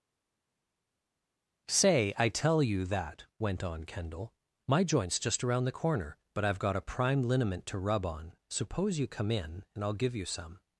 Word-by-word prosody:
"Say, 155 - +6
I 115 -1 +5
tell 155 +7 +3
you 100 -8 +1
that," 95 -1 -4
went 95 -4 -2
on 80 -3 -6
Kendall. 85 +9 -9 0.3
"My 195 - +5
joint's 140 - +2
just 120 +2 0
around 125 +1 +2
the 130 - 0
corner, 150 - -2 0.2
but 105 - -2
I've 100 -2 +1
got 100 -1 0
a - - -1
prime 130 +6 +1
liniment 120 -7 0
to 100 - -5
rub 100 0 0
on. 80 +1 -8 0.2
Suppose 180 -1 -1
you 130 - +1
come 105 -1 -4
in 95 -3 -3
and 100 - -5
I'll 105 - -1
give 125 +4 -1
you 100 -5 -4
some." 85 +2 -7
105 Hz, 180 wpm, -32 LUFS, 95-130 Hz, 0.3 s, Say